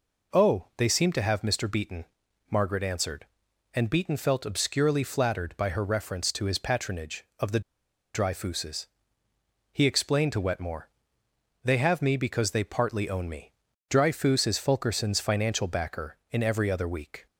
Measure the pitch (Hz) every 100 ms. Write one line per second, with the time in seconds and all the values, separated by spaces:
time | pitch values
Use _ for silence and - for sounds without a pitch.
0 | _ _ _ 175 208 104 - - 120 -
1 | 175 151 107 107 110 - 110 104 104 87
2 | - _ _ _ _ 107 98 98 95 90
3 | - 78 - _ _ _ _ - 113 160
4 | 185 147 - 131 - 98 - 135 151 143
5 | 131 - 123 104 87 - 101 87 98 107
6 | - 95 - - 98 95 - 123 - 90
7 | 78 - _ _ 104 110 - _ _ _
8 | _ - 95 90 95 82 78 - - _
9 | _ _ _ _ _ _ _ - 139 -
10 | - 143 151 113 92 90 87 80 - _
11 | _ _ _ _ _ _ 123 131 151 175
12 | 139 131 180 - 107 110 104 - 120 110
13 | 101 95 87 76 - _ _ _ _ 135
14 | 151 - 143 135 120 98 - 135 120 -
15 | 107 101 - 104 110 - 92 87 82 -
16 | 78 - _ 120 113 110 101 92 87 82
17 | 71 - _